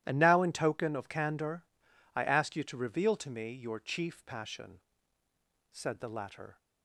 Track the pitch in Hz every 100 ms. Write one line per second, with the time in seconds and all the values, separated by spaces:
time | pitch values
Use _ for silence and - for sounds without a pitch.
0 | - 135 165 175 180 - 160 156 160 147
1 | - 156 151 151 151 170 _ _ _ _
2 | _ 123 127 143 147 160 139 127 123 127
3 | 208 208 147 113 113 131 117 110 - -
4 | 170 - - 123 107 - 101 - _ _
5 | _ _ _ _ _ _ _ - 135 110
6 | 120 110 98 - 101 104 _ _